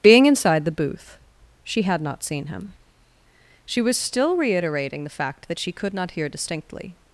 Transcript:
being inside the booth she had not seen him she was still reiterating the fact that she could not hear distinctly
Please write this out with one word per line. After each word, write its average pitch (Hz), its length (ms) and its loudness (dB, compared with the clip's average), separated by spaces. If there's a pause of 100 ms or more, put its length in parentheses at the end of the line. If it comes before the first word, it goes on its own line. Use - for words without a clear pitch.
being 233 240 10
inside 170 400 2
the 165 60 0
booth - 480 -8 (440)
she - 200 -4
had 180 180 -2
not 147 220 -8
seen 143 240 -8
him 185 260 -12 (920)
she - 160 -4
was 240 160 0
still 302 380 0
reiterating 160 680 -2
the 147 80 -10
fact - 360 -8
that 170 120 -6
she - 160 -8
could 196 200 -6
not 180 180 -6
hear 151 180 -4
distinctly - 680 -10 (180)